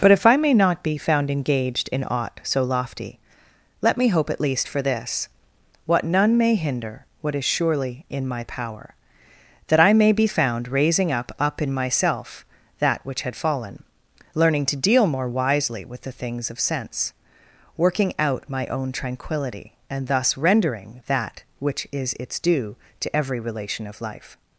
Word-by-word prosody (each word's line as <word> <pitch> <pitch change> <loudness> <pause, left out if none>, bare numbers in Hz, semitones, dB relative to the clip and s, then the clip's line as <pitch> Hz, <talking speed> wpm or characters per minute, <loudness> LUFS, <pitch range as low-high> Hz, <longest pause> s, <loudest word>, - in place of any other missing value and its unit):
But 200 - +9
if 200 - +6
I 230 +2 +10
may 290 -2 +4
not 185 -4 +4
be 155 -2 -2
found 145 -2 +1
engaged 135 -3 0
in 135 +1 -2
aught 120 -1 -4
so 135 -1 +1
lofty, 125 -1 -4 0.6
let - - +3
me 250 0 +4
hope 165 -8 +1
at - - -3
least 135 -3 0
for 140 - -3
this, 135 -1 -2 0.6
what 170 0 +2
none 200 +7 +4
may 230 -1 +4
hinder, 125 - -5 0.2
what 150 -2 -3
is 140 - -3
surely 145 -4 0
in 135 -1 -4
my 120 -2 -4
power, 115 -3 -9 0.8
that 160 0 +5
I 190 +6 +9
may 215 0 +6
be 220 +1 +3
found 120 - 0
raising 160 +6 +3
up 120 -1 -3
up 145 +2 -1
in 135 -2 -1
myself 130 -1 -1 0.3
that - - +2
which 130 -1 -5
had 125 - -5
fallen; 135 -10 -3 0.5
learning 155 -3 +3
to 140 +1 +1
deal 215 - +5
more 130 -5 -2
wisely 130 -4 0
with 125 +1 -13
the 135 - -8
things 120 -2 -6
of 115 - -12
sense; - - -1 0.6
working 185 +3 +2
out 145 -2 0
my 130 -1 -3
own 130 0 -4
tranquillity, 125 -4 -6
and 135 -1 -5
thus 130 -1 +2
rendering 125 - +1
that 130 -6 -2 0.2
which 145 -1 -2
is 130 -3 -2
its 125 - -6
due 135 -12 0 0.2
to - - -4
every 135 -5 0
relation 110 -2 -6
of 105 +2 -13
life. 110 -2 -10
135 Hz, 175 wpm, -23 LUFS, 125-160 Hz, 0.8 s, I